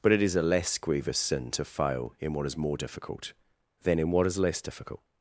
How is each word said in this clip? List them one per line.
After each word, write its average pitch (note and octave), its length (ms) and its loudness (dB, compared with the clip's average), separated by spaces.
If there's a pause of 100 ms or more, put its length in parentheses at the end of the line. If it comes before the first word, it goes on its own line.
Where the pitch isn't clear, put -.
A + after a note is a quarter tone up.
But G#2+ 100 6
it G#2 100 6
is F#2+ 140 4
a F2 60 4
less F2 360 2
grievous C#2+ 420 -2
sin B1+ 360 -2
to C#2+ 120 -4
fail B1+ 560 -2
in D#2 120 -4
what D2 140 -2
is C#2 100 -4
more D2 220 -2
difficult, - 560 -10 (480)
than E2+ 180 2
in D#2+ 120 0
what F2+ 160 4
is F2+ 100 -2
less F2+ 240 0
difficult. - 400 -12 (200)